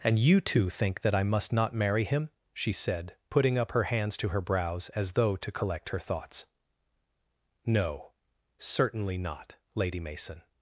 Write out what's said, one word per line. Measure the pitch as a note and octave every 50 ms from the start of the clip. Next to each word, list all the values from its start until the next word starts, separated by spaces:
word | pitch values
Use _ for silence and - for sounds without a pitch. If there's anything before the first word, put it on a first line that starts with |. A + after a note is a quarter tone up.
| -
"And | A#2 A2+
you | A2 A#2 D3+ F#3 G3
too | - - - B2+ G2 F2+
think | - - A2 G2 F#2 -
that | - A2 G2
I | G2 G2
must | G2+ G#2+ G#2 - -
not | A#2+ A2+ A2+ A2 A2+
marry | A2+ G#2 G2+ G2+ A2 A2
him?" | - C#3 D3 D#3 D3+ _ _ _ _ _
she | - - A2
said, | G2 - - - F#2 E2+ F2 F2+ - _ _ _
putting | - C#3+ C3+ C3 B2 B2
up | A#2 -
her | - B2 G2+
hands | - B2 A2+ G#2 G#2 - -
to | - G2+
her | E2+ G2+
brows | F2+ - F#2+ F#2 F2 E2+ F2 F2+ - -
as | - G#2+ G2+ F2+
though | - B2+ A#2 G#2+ G2
to | F#2 - -
collect | - - A2 G2 E2+ D#2 _ -
her | - F2
thoughts. | - - F#2 D#2+ - - - - - _ _ _ _ _ _ _ _ _ _ _ _ _ _ _ _ _ _ _ _ _ _ _ _
"No; | A2+ A2+ G#2+ F#2 D#2+ D2 C#2+ - - _ _ _ _ _ _ _ _ _ _
certainly | - - - - C3+ A2 - A2 G#2 G2 F#2 F#2
not, | F2+ E2+ D2+ - - - - _ _ _ _
Lady | A2 G2 F2+ F2 F2
Mason." | E2 D#2 D2+ - - - E2 E2 _ _ _ _